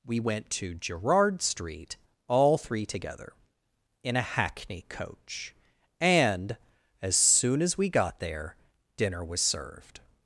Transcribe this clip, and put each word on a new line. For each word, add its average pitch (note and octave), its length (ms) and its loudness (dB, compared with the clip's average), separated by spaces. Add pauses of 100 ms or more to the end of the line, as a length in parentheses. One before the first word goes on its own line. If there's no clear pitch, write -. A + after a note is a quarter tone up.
We A#2 140 -2
went A2 320 -4
to F2+ 220 -6
Gerrard D#3+ 680 0
Street, - 560 -6 (300)
all C#3 300 6
three G#2+ 280 -4
together, - 480 -10 (720)
in B2 120 -2
a B2+ 60 2
hackney - 680 -4
coach: - 680 -12 (440)
And, A#2 580 4 (440)
as F#2+ 140 0
soon - 460 4
as F3 160 0
we G3 120 0
got F#2+ 300 0
there, D#2 360 -8 (420)
dinner F2+ 260 -2
was E2+ 180 -4
served. - 580 -4 (260)